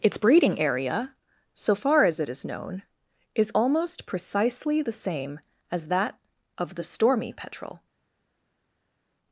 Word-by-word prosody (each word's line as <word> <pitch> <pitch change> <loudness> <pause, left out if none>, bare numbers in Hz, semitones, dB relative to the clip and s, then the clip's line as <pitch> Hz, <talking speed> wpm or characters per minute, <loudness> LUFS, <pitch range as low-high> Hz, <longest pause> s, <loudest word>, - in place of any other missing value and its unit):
Its 215 - +4
breeding 245 - +4
area, 150 - -3 0.4
so 210 - +3
far 290 +9 +3
as 160 -1 +1
it 150 - -4
is 125 +2 +2
known, 190 +1 -10 0.5
is 220 -2 +2
almost 320 +9 0
precisely 240 - +1
the 230 - -5
same 150 -8 0 0.3
as 170 -3 -2
that 185 +3 -2 0.4
of 180 +2 -7
the 170 -1 -7
Stormy 230 +7 +1
Petrel. - - -14
205 Hz, 130 wpm, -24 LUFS, 170-250 Hz, 0.5 s, Its